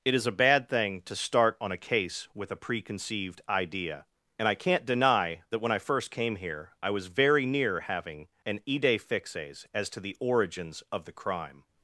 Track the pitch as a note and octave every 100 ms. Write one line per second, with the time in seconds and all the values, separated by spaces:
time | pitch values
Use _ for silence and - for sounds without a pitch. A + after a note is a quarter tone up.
0 | C3 B2+ A#2 F#2+ B2+ C#3+ A#2+ A#2+ G#2 F#2+
1 | - G2+ - B2 A2+ - G#2 F2+ - A#2
2 | F2+ - - G#2 G2 - - A#2 - G2+
3 | - G#2+ F#2+ E2+ - G2 F2+ F#2+ E2+ D2
4 | - _ _ - A2 G2+ F#3 F3+ A#2+ B2
5 | C3 A2 E2+ E2 _ A2+ A#2 G#2 - C3+
6 | - - A#2 G2 F2+ D2+ D#2 _ G2 G2+
7 | F#2 F2+ C#3 D3 C3 C#3 A#2+ F2+ - F2+
8 | E2+ D2+ D2+ _ G#2+ G#2 - C#3 C3+ A2
9 | - G#2+ - F2 D2 C#2+ - G#2+ G2+ -
10 | F#2+ - B2+ A#2+ F#2+ F#2 E2 D2+ - G2+
11 | D#2+ - G#2 F2+ D#2 C2+ _ _